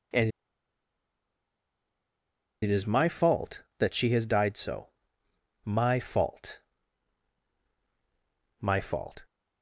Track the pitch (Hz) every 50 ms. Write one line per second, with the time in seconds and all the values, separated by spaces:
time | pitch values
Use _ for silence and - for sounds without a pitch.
0 | _ _ - 120 113 110 - _ _ _ _ _ _ _ _ _ _ _ _ _
1 | _ _ _ _ _ _ _ _ _ _ _ _ _ _ _ _ _ _ _ _
2 | _ _ _ _ _ _ _ _ _ _ _ _ 110 101 101 98 98 107 107 127
3 | 156 170 - - 170 170 151 - - - - - _ _ _ _ 113 104 - -
4 | - 117 120 117 113 110 117 104 104 104 101 - - - 60 50 - _ _ _
5 | _ _ _ _ _ _ _ _ _ _ _ _ _ 107 104 110 120 123 127 127
6 | - - - 104 82 - - - - - - - _ _ _ _ _ _ _ _
7 | _ _ _ _ _ _ _ _ _ _ _ _ _ _ _ _ _ _ _ _
8 | _ _ _ _ _ _ _ _ _ _ _ _ 107 101 98 98 - - - 71
9 | - - - - - _ _ _ _ _ _ _